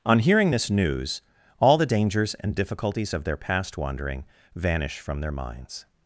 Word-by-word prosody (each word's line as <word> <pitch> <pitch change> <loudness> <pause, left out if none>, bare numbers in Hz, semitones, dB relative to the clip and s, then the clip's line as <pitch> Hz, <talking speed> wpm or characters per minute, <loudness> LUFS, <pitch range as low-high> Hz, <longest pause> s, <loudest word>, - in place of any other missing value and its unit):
On 115 0 +6
hearing 190 - +5
this 120 -6 +1
news 75 -9 0 0.4
all 145 - +9
the 160 +1 +3
dangers 105 -3 +1
and 105 +1 -3
difficulties 100 +1 -3
of 75 - -5
their - - -2
past 95 -1 -3
wandering 70 -1 -6 0.3
vanish 85 -5 -2
from 75 -1 -7
their 75 -1 -5
minds. 65 -2 -10
95 Hz, 170 wpm, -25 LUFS, 70-110 Hz, 0.4 s, all